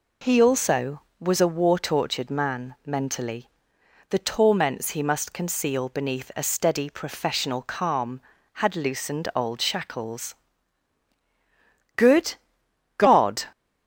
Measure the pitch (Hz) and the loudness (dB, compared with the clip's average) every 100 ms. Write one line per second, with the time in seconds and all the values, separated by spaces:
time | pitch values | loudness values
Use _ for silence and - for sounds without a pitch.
0 | _ _ - 247 233 262 - 131 127 147 | _ _ 2 6 6 4 0 0 -2 -10
1 | _ _ 175 185 175 165 175 175 - 151 | _ _ -2 2 2 4 2 2 0 -2
2 | - - 127 143 143 123 127 127 - 139 | 0 -4 -4 -2 -2 -4 -10 -14 -6 -4
3 | 135 - 120 117 - _ _ _ _ _ | -4 -6 -8 -10 -14 _ _ _ _ _
4 | _ 196 - - 220 208 147 127 - 156 | _ -4 -2 4 4 6 2 0 -6 -2
5 | 147 151 - - 175 - 151 135 131 143 | 0 -2 -4 -6 -6 -4 -2 -2 -4 -4
6 | 139 131 - - - - 175 156 143 - | -4 -6 -8 -8 -6 0 0 0 -6 -10
7 | 147 - 165 - 143 127 - - 175 143 | -12 -6 -4 -2 -4 -6 -8 -6 -2 -2
8 | 120 127 _ _ _ - 214 180 139 135 | -4 -10 _ _ _ -4 -2 0 -4 -4
9 | - 147 165 - 120 117 - 190 - 127 | -6 -6 -4 -4 -4 -4 -4 -4 -8 -10
10 | 113 117 - - _ _ _ _ _ _ | -10 -10 -12 -14 _ _ _ _ _ _
11 | _ _ _ _ _ _ _ _ _ - | _ _ _ _ _ _ _ _ _ 4
12 | 233 302 - - _ _ _ _ _ - | 6 6 2 -12 _ _ _ _ _ 4
13 | 294 190 101 104 - _ _ _ | 6 6 4 -2 -12 _ _ _